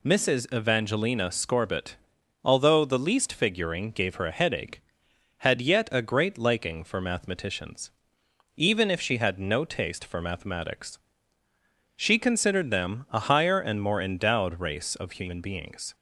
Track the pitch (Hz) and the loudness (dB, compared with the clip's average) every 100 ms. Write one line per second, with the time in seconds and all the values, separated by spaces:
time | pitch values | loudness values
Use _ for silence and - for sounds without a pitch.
0 | 135 202 202 131 117 123 110 110 107 107 | 4 2 4 0 0 -2 2 2 2 0
1 | 110 123 90 - - 123 107 80 - - | 0 0 -2 -2 0 0 2 -2 -4 -20
2 | _ _ _ _ - 131 147 156 147 127 | _ _ _ _ 4 6 8 6 4 0
3 | 147 254 - - 110 87 82 82 110 - | 2 0 -2 -2 -2 0 -4 -2 -4 -2
4 | 92 - 85 - 170 76 55 - _ _ | -2 -2 -6 0 0 0 -8 -16 _ _
5 | _ _ _ _ 131 127 123 202 220 127 | _ _ _ _ 2 2 2 2 2 -2
6 | 110 123 185 151 117 117 85 82 87 98 | 0 0 0 0 0 2 -2 -8 -6 -4
7 | 92 90 - 90 101 - - - - _ | -2 -4 -6 -6 -6 -8 -12 -14 -16 _
8 | _ _ _ _ _ - 165 220 214 175 | _ _ _ _ _ -2 0 2 2 0
9 | - 123 113 95 98 113 160 - 80 - | -2 0 0 0 0 0 0 -4 -4 -6
10 | - 85 85 87 98 87 82 - - - | -8 -6 -4 -6 -6 -6 -6 -10 -14 -16
11 | _ _ _ _ _ _ _ _ _ - | _ _ _ _ _ _ _ _ _ -4
12 | - 220 247 233 208 196 165 95 90 110 | 2 4 4 2 2 2 2 0 0 -4
13 | - 110 - 147 170 190 - 107 101 104 | -4 -4 2 4 4 0 0 -2 0 0
14 | 92 92 107 113 92 85 85 73 - - | -2 0 2 2 0 -2 -4 -4 -8 -8
15 | 92 - 92 87 98 95 - - - - | -10 -8 -8 -8 -8 -8 -10 -14 -14 -14